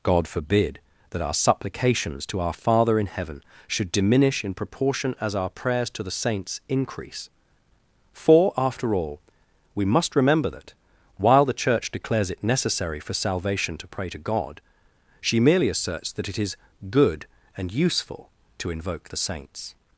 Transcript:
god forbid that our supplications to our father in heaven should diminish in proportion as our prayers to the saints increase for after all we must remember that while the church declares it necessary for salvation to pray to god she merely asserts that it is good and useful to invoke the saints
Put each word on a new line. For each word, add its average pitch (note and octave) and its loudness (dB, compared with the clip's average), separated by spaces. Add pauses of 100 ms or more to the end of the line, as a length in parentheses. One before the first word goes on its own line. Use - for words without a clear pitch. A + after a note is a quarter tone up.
god F2 4
forbid E2 0 (320)
that E2+ -4
our D2+ -4
supplications G2+ 0
to G2 -6
our E2+ -2
father A2+ 2
in G#2 0
heaven D#2+ -8 (260)
should F#2+ -4
diminish B2 4
in G2 -6
proportion C3 -4
as G#2 -4
our F#2 -2
prayers B2 -2
to - -10
the F#2+ -6
saints - -4
increase - -6 (800)
for E3 6
after B2+ 0
all D#2 -2 (560)
we G2+ 0
must B2 2
remember C#3 4
that - -10 (440)
while B2+ 6
the B2+ -2
church - 0
declares G#2 0
it - -6
necessary F2 -2
for - -8
salvation F#2 -2
to F#2+ -14
pray F#2 -8
to D2+ -10
god D#2 -4 (600)
she A#2 0
merely D3+ 6
asserts - -6
that G2 -6
it G2 -6
is G2+ -4 (340)
good G#2 4 (300)
and F#2 -6
useful - -2 (280)
to F2 -6
invoke E2 -6
the F#2 -10
saints - -10 (240)